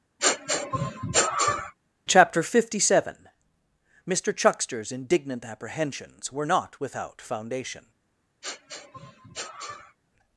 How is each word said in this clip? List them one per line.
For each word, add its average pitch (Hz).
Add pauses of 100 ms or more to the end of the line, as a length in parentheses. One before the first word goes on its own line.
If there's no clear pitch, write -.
(2000)
CHAPTER 170
fifty 220
seven - (760)
Mister 180
Chuckster's 131
indignant 131
apprehensions 113
were 147
not 151
without 113
foundation. 117 (2500)